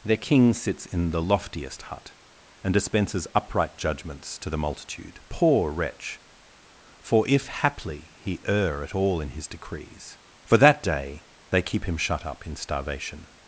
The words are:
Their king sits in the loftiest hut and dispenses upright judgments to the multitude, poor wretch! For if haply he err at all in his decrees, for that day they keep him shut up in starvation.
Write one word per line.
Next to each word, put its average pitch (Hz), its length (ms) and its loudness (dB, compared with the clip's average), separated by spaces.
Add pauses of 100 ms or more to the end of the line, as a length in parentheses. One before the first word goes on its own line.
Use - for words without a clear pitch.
Their 110 140 2
king 123 360 6
sits - 340 -2
in 87 240 0
the 82 100 0
loftiest 85 640 -2
hut - 300 -14 (500)
and 92 100 2
dispenses 95 640 2
upright 90 420 0
judgments 76 600 -6
to - 100 -8
the 78 80 -2
multitude, - 720 -6
poor 110 460 2
wretch! - 480 -6 (800)
For - 260 2
if 139 200 2
haply - 680 -4
he - 320 -6
err 87 360 0
at 73 120 -8
all 95 240 2
in 71 120 -4
his 73 180 -10
decrees, - 680 -14 (260)
for 117 120 6
that 139 260 8
day 71 420 -4 (260)
they 92 100 4
keep - 220 -4
him 85 140 -2
shut 80 280 -4
up 69 220 -10
in 76 80 -8
starvation. 71 720 -8 (200)